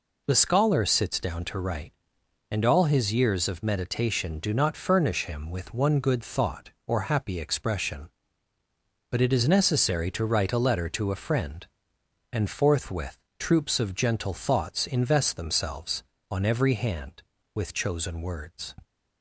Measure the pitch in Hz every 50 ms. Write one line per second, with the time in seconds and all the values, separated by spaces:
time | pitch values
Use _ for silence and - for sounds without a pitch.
0 | _ _ _ _ _ - 131 - - - 175 190 220 220 190 117 101 - - -
1 | 104 92 - - - 92 82 90 90 - - 98 90 90 82 76 78 - _ _
2 | _ _ _ _ _ _ _ _ _ _ 110 110 104 120 139 180 180 147 147 135
3 | 113 101 107 120 127 113 98 90 - - 92 - - 110 104 90 90 - - -
4 | 120 113 - - - 85 80 78 - 107 107 120 143 156 - - - - 185 190
5 | 156 113 85 - - - 78 73 76 80 85 92 - - - 117 139 151 151 143
6 | - 135 127 120 - - - - 117 85 76 - - - _ _ _ - 120 107
7 | 101 - 151 139 - - 92 85 76 - - - - 113 107 87 - - - 71
8 | 73 - _ _ _ _ _ _ _ _ _ _ _ _ _ _ _ _ _ _
9 | _ _ - 117 127 127 135 123 117 - - 196 - - 170 - - - 92 82
10 | 82 90 - - 113 107 113 107 98 92 - 120 120 131 113 90 85 80 - -
11 | 107 98 95 - - - 160 131 87 73 76 85 - _ _ _ _ _ _ _
12 | _ _ _ _ _ _ - 113 107 - - - 143 147 147 135 - - 95 85
13 | 71 69 - _ _ _ _ _ - - 170 160 151 - - - 120 98 92 -
14 | 135 120 113 107 - 98 92 - - - 135 101 87 - - - - - 135 123
15 | 123 123 151 143 135 - - - 82 82 - - - 80 78 78 - - - -
16 | _ _ _ _ _ _ 101 95 95 107 117 117 135 135 127 98 123 117 90 78
17 | 69 67 - - _ _ _ _ _ _ _ 110 92 - - - - 104 87 85
18 | 80 90 85 82 85 92 87 80 78 85 _ - - - - - - _ _ _
19 | _ _ _ _